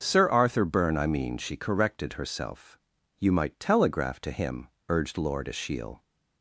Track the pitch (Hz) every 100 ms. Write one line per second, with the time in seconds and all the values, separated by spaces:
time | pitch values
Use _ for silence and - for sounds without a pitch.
0 | - 190 190 120 123 123 90 95 85 78
1 | 76 76 62 60 - 78 - 98 107 -
2 | 73 - - - 58 - - _ _ _
3 | _ _ 98 90 76 _ - 226 165 -
4 | 65 67 78 65 78 64 65 _ - 85
5 | 73 - 78 71 62 - - 65 55 57
6 | _ _ _ _